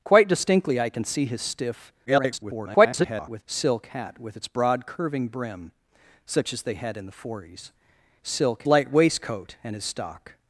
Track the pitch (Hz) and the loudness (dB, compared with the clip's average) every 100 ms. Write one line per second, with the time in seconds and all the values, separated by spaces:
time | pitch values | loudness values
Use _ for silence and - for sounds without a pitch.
0 | - 208 208 175 - 190 165 123 117 120 | 8 6 8 0 4 2 2 -2 -2 -4
1 | 110 - 135 117 - - 123 117 - _ | -6 -4 -4 -4 -8 -6 -8 -8 -18 _
2 | - 139 135 - 104 110 104 107 220 - | 2 2 2 -6 -10 -10 0 6 6 4
3 | - 110 80 110 - - 143 117 - 135 | -2 -2 -6 -12 -8 0 0 0 -4 -10
4 | 117 - 113 107 - 123 123 123 - - | -10 -10 -12 -12 -6 0 2 2 -4 -6
5 | 165 139 120 127 117 92 85 _ _ _ | -4 -2 -4 -6 -8 -10 -14 _ _ _
6 | _ _ - 156 - 120 - - 117 107 | _ _ -2 -2 -2 -6 -8 -6 -8 -8
7 | 95 - 123 110 85 92 - _ _ _ | -14 -14 -12 -12 -14 -20 -20 _ _ _
8 | _ _ - - 135 113 143 147 127 143 | _ _ -10 0 0 0 4 4 6 4
9 | 165 - - 107 - - 117 104 - - | 4 2 -6 -10 -10 -14 -10 -8 -8 -8
10 | 90 76 - _ | -10 -12 -20 _